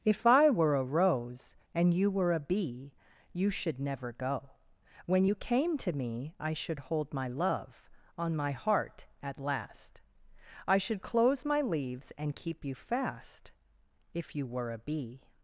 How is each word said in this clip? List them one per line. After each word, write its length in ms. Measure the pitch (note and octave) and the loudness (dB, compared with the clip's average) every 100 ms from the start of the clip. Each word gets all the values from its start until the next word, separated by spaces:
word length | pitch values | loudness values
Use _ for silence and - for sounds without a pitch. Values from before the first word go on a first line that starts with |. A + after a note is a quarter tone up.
"If 220 | A3 G#3 | 2 4
I 240 | A#3 C4 D4+ | 6 8 8
were 260 | G3 D#3 | 6 4
a 80 | C#3 | 4
rose 720 | C3 D3+ F#3+ C3 A#2+ B2 - - _ | 2 4 4 2 -2 -10 -16 -20 _
and 200 | E3 F3 | 2 4
you 160 | E3+ G3+ | 4 2
were 240 | G3 F3 | 2 2
a 60 | E3 | 0
bee, 540 | C#3+ G3 D#3+ A#2+ C#3 _ _ _ _ | 0 0 0 -6 -12 _ _ _ _
You 160 | F3 G3 | -2 0
should 300 | F#3+ F3 C3 | 0 -2 -2
never 320 | C#3 C#3 B2 | -2 -2 -6
go 380 | A#2+ C3 C#3 - - _ _ _ - | -4 -2 -2 -6 -20 _ _ _ -16
when 200 | - F#3 | 2 4
you 100 | F#3+ | 4
came 440 | G#3 - A#3+ E4+ D#4 | 2 0 2 2 0
to 140 | - | -2
me, 420 | C#3+ B2 A2+ D3 - | -2 -2 -4 -8 -6
I 160 | D#3 | -6
should 260 | D#3 - D3 | -4 -4 -6
hold 340 | - D#3 C#3+ | -2 -2 -2
my 140 | C#3 C3 | -4 -4
love 600 | B2+ F#3 B2+ - - - - - - | 0 0 0 -4 -18 -20 -20 -18 -6
on 180 | E3+ D#3 | -2 0
my 160 | C#3+ | -2
heart 540 | C3+ - F#3+ - - - _ | -2 0 0 0 -12 -20 _
at 180 | C#3+ C#3 | -10 -6
last, 640 | C#3 C3 G2 - - - _ _ - - - - - | -4 -4 -6 -14 -16 -18 _ _ -20 -20 -20 -12 0
I 100 | G3 | 0
should 240 | - G#3 | 2 -4
close 440 | - A#3 A#3+ C#4 D4 | 0 4 4 2 0
my 160 | D4 | 0
leaves 500 | C4+ D#3+ B2+ B2+ - | 0 -2 -2 -6 -10
and 240 | - D3+ - | -6 -6 -4
keep 280 | E3 D#3+ | -8 -6
you 100 | C#3 | -8
fast, 800 | C3 - B3 A#3+ A#2+ - - - _ _ _ _ _ _ | -8 -4 -2 -2 -6 -16 -18 -20 _ _ _ _ _ _
If 220 | E3+ - D3 | -8 -6 -6
you 100 | B2+ | -6
were 260 | B2 A#2+ | -4 -6
a 60 | A2+ | -6
bee." 440 | - D3+ A#2 C3 _ _ | -6 -6 -6 -12 _ _